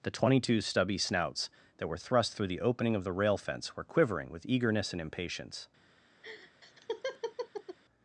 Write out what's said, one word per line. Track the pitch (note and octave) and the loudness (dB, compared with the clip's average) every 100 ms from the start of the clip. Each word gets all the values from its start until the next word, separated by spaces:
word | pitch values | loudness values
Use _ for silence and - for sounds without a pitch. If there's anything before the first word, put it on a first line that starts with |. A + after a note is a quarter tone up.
The | - | -6
twenty | - A#2 C3 | 2 6 6
two | B2 A2+ | 4 0
stubby | - G#2 F#2+ F#2+ | 2 2 2 0
snouts | - F#2+ D#2 - - - _ _ | 0 0 0 -4 -10 -12 _ _
that | |
were | F2 D#2+ | -6 -6
thrust | - B2 A2 | 2 2 2
through | - G2 | -2 -4
the | F2 | 0
opening | A#2+ A#2+ A#2+ | 0 2 0
of | G#2+ | 0
the | F#2 | 0
rail | F2+ G#2 G2 | 2 4 2
fence | - B1 - | -2 -6 -8
were | - | -10
quivering | - - C#3+ E2+ C2 | -2 2 4 2 -4
with | E2 - | -10 -2
eagerness | B2+ A#2+ G#2+ F#2+ | 2 4 2 0
and | F2+ | -4
impatience. | D#2 - F2 - C2+ - - _ _ _ _ _ A4+ G#4+ - _ - - - A4 C5 - A4+ - A#4 G4+ - - _ _ | -6 -6 -6 -8 -10 -14 -18 _ _ _ _ _ -18 -18 -20 _ -20 -20 -10 -6 -6 -6 -10 -8 -10 -10 -14 -18 _ _